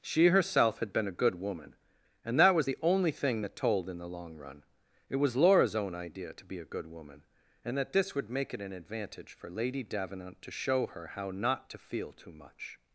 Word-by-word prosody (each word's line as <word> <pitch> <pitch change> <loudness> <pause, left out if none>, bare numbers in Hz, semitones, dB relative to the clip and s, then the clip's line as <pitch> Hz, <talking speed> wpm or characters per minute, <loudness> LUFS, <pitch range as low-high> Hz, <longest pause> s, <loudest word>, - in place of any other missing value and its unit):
She 165 +2 +5
herself 175 - +4
had 115 -3 -4
been 105 +1 0
a - - -4
good 105 +3 +2
woman 90 -4 -7 0.5
and 115 +3 -1
that 190 -1 +9
was 155 -4 +2
the 135 -1 -2
only 175 0 +3
thing 125 -6 -1
that 100 - -6
told 95 -5 0
in 90 - -7
the 85 0 -9
long 85 -2 -10
run. 70 0 -14 0.5
It 135 - -1
was 140 -3 +1
Laura's 175 - +6
own 100 -4 -2
idea 85 -2 -8
to - - -18
be - - -9
a - - -10
good - - -7
woman 75 -3 -15 0.4
and 120 +3 -4
that 135 - -2
this 195 0 +2
would 140 -6 -3
make 135 +2 -3
it - - -5
an 95 -1 -8
advantage 105 +3 -9
for - - -14
Lady 125 +7 -3
Davenant 95 -3 -7
to - - -12
show 130 -1 0
her 85 -1 -12
how 100 -1 -6
not 120 +7 -1
to - - -11
feel - - -7
too - - -18
much. 75 -4 -13
105 Hz, 225 wpm, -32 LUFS, 90-135 Hz, 0.5 s, that